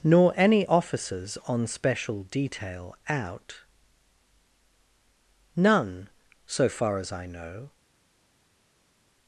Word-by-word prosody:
"Nor 175 +2 +7
any 200 +1 +6
officers 135 - -1
on 120 -2 -1
special 120 -3 -3
detail 95 -6 -7
out?" - - -6 1.9
"None, 115 - +3 0.4
so - - +2
far 100 -2 -2
as 95 0 -8
I 90 -2 -10
know." 90 +10 -14
115 Hz, 85 wpm, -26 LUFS, -, 1.9 s, Nor